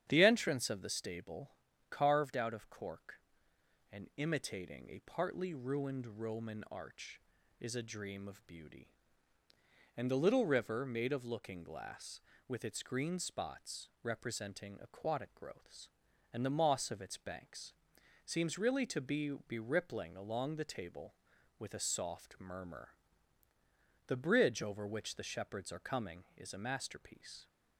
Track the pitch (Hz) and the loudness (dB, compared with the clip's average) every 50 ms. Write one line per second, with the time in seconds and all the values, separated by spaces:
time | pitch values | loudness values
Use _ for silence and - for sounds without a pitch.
0 | _ - 143 156 185 220 240 214 - 190 147 123 - - 113 95 92 85 - - | _ 6 8 10 10 10 10 8 4 0 2 2 0 0 -2 -2 -2 -4 -4 -4
1 | - 101 90 87 - - 82 87 139 - - _ _ _ _ _ _ _ - - | -4 -4 -6 -6 -8 -8 -8 -8 -8 -12 -16 _ _ _ _ _ _ _ 0 4
2 | 143 143 147 147 151 131 - 127 117 117 113 107 - - - - 110 87 80 - | 6 8 8 6 4 2 0 0 0 0 -2 -4 -10 -14 -12 -8 -6 -6 -6 -8
3 | _ - - - _ _ _ _ _ _ _ _ _ _ _ _ _ _ - 101 | _ -18 -18 -18 _ _ _ _ _ _ _ _ _ _ _ _ _ _ -12 -12
4 | 98 - _ - 147 165 160 127 - - - 95 90 - 73 65 62 - - 107 | -12 -10 _ -2 0 2 2 0 0 -4 -6 -6 -6 -8 -10 -12 -10 -12 -12 -12
5 | _ - - - 175 - - 170 185 185 165 131 120 127 139 143 139 139 135 131 | _ -8 -2 -2 -2 0 0 -2 -2 -2 -4 -4 -2 0 0 0 0 0 -2 -4
6 | 120 117 104 104 113 113 110 113 113 113 107 107 - - - 95 80 - - - | -4 -6 -6 -4 -2 -2 -2 -2 -2 -4 -4 -6 -6 -6 -8 -8 -8 -8 -10 -12
7 | - - - - _ _ _ _ _ _ _ _ - 117 113 123 117 110 110 104 | -12 -12 -12 -16 _ _ _ _ _ _ _ _ -6 -4 -4 -4 -4 -4 -6 -6
8 | 104 98 98 98 98 101 98 - _ - 87 82 78 71 - 67 65 - _ _ | -6 -4 -6 -6 -8 -8 -10 -12 _ -14 -14 -12 -12 -14 -16 -18 -18 -20 _ _
9 | _ _ _ _ _ _ _ _ _ _ - _ _ _ _ - - _ _ - | _ _ _ _ _ _ _ _ _ _ -20 _ _ _ _ -20 -20 _ _ 0
10 | 123 127 131 135 151 185 247 262 233 165 139 120 113 - 110 117 139 135 117 117 | 2 4 4 8 8 8 8 8 6 8 6 4 4 2 -2 -2 -2 0 0 2
11 | 117 131 143 135 123 117 117 107 - - 95 87 82 80 80 69 52 53 - - | 2 2 2 0 0 -2 -4 -4 -4 -8 -10 -10 -8 -8 -8 -8 -8 -8 -10 -10
12 | - - - - _ - - - _ - 127 113 - 110 - - - - 127 127 | -10 -12 -12 -14 _ -20 -20 -20 _ -6 -6 -4 -4 -4 -4 -6 -6 -2 -2 -2
13 | 143 165 180 175 - - _ 104 90 76 65 - _ - - - - - _ _ | 0 0 -2 -2 -4 -4 _ -2 -4 -4 -6 -10 _ -10 -10 -10 -12 -14 _ _
14 | - 117 113 - - 123 110 - 107 101 98 - 104 101 101 92 - - - - | -2 -2 -2 0 -2 -4 -2 -2 -4 -6 -6 -8 -10 -10 -10 -12 -14 -16 -14 -4
15 | - 156 156 135 101 - _ - - 69 - - - - - - - - _ _ | 0 0 0 0 -2 -8 _ -12 -12 -12 -12 -14 -18 -20 -18 -18 -18 -18 _ _
16 | _ _ _ _ _ _ - 117 123 135 143 156 165 151 139 127 - - 110 101 | _ _ _ _ _ _ -2 0 2 4 6 6 8 6 6 6 2 -4 -4 -6
17 | 95 - - - _ - 85 - - _ - - - - - _ _ _ _ - | -6 -10 -10 -10 _ -8 -8 -8 -10 _ -14 -14 -14 -14 -16 _ _ _ _ -20
18 | - - - - _ - - 165 170 160 - 180 208 240 262 277 254 - - 156 | -20 -20 -20 -20 _ -2 0 2 2 2 0 2 2 2 4 2 0 0 0 -4
19 | 131 123 143 151 147 143 143 - - - 117 113 110 117 147 175 175 - 117 107 | 0 0 0 0 0 -2 -2 -6 -6 -6 -6 -4 0 2 2 2 2 2 -4 -4
20 | 87 82 87 92 98 104 113 120 131 147 160 151 156 - - - 92 85 - 71 | -4 -4 -8 -10 -6 -2 -2 0 0 0 -2 -4 -6 -6 -6 -8 -8 -8 -8 -10
21 | 76 - _ _ _ _ - - _ _ _ _ 117 98 - 98 - - - - | -12 -12 _ _ _ _ -20 -20 _ _ _ _ -8 -8 -4 -4 -2 -2 0 0
22 | 95 85 85 - - - - - 92 92 92 92 92 87 76 58 57 - - _ | -2 -4 -4 -8 -12 -20 -16 -12 -10 -8 -8 -8 -8 -8 -10 -10 -12 -14 -20 _
23 | _ _ _ _ _ _ _ _ _ _ _ _ _ _ _ _ _ _ _ _ | _ _ _ _ _ _ _ _ _ _ _ _ _ _ _ _ _ _ _ _
24 | _ - 139 123 127 165 220 254 214 131 110 - - 104 101 104 104 101 110 107 | _ -2 -2 0 4 6 8 8 8 8 6 2 -2 -2 -2 -4 -4 -2 -2 -4
25 | - - - - 98 - - 117 104 _ - 101 90 - 85 90 _ - 135 127 | -4 -4 -6 -6 -6 -4 -4 -4 -4 _ -4 -6 -6 -6 -10 -8 _ -2 0 0
26 | 110 87 82 87 90 - _ - - 107 - 98 104 123 135 127 - - - - | 0 -2 -8 -12 -16 -20 _ -14 -10 -8 -8 -4 -2 -2 -2 -2 -4 -8 -10 -12
27 | _ - - - - - - - - _ _ _ _ _ _ | _ -16 -20 -18 -16 -16 -16 -16 -18 _ _ _ _ _ _